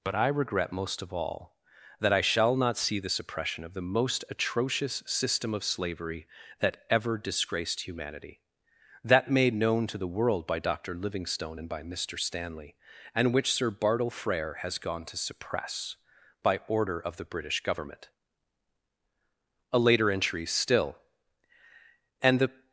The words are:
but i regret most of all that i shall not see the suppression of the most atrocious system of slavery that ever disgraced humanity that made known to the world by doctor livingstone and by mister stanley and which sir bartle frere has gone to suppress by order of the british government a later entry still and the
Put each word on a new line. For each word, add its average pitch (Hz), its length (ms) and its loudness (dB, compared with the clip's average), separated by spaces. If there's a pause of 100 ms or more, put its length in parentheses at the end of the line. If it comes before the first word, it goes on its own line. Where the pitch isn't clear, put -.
but 98 120 -2
i 110 120 4
regret 127 460 0
most 92 280 -4
of 92 120 -10
all 82 420 -6 (440)
that 104 140 4
i 95 80 4
shall 113 340 4
not 123 220 2
see - 220 -2
the 92 100 -6
suppression - 540 -4
of 85 120 -12
the 95 60 -4
most 110 500 0
atrocious - 760 -2
system - 480 -2
of 104 100 -4
slavery 82 640 -4 (340)
that 98 180 2 (120)
ever 113 300 2
disgraced - 600 -4
humanity 76 580 -10 (640)
that 123 260 6
made 131 240 6
known 113 320 4
to 104 140 -8
the 95 80 -2
world 95 400 0
by 82 100 0
doctor 85 380 -4
livingstone 87 640 -6
and 80 100 -8
by 80 160 -6
mister 85 340 -8
stanley 80 580 -6 (380)
and 120 200 4
which 131 200 2
sir 123 160 0
bartle 113 420 2
frere 78 500 -2
has 90 160 -6
gone 85 300 -6
to - 100 -12
suppress - 800 -6 (440)
by 98 180 6 (100)
order 98 320 2
of 85 160 -4
the 87 80 -6
british 76 360 -4
government - 480 -4 (1600)
a 123 60 4
later 117 300 6
entry 95 360 -2
still 90 500 0 (1300)
and 131 160 6
the 127 200 0 (140)